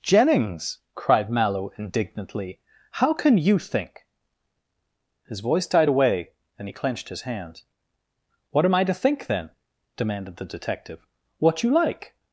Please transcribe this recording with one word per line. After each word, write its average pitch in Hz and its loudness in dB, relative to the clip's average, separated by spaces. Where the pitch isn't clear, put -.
"Jennings," 175 2
cried 107 2
Mallow 101 -2
indignantly, 101 -6
"how 302 0
can 285 4
you 175 2
think" - -8
his 104 -8
voice 135 -2
died 160 4
away 127 2
and 101 -8
he - -10
clenched - -6
his 90 -10
hands. 98 -10
"What 151 2
am 185 4
I 185 2
to 180 0
think 285 -2
then?" 85 -4
demanded 101 -6
the 92 -8
detective. - -10
"What 160 2
you 233 0
like." - -2